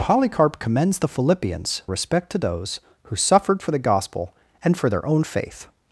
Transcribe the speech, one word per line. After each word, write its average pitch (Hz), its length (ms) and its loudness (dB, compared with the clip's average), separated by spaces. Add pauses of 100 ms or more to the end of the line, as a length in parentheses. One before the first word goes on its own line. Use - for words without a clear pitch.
Polycarp 196 560 2
commends 143 400 0
the 147 100 0
Philippians 127 800 -2
respect 165 440 -2
to - 80 -4
those 92 420 -4 (220)
who - 140 -8
suffered 196 460 2
for - 80 -4
the 151 80 -2
Gospel; 98 560 -2 (300)
and 175 140 2
for 139 100 0
their 101 160 0
own 156 200 0
faith. - 440 -6 (240)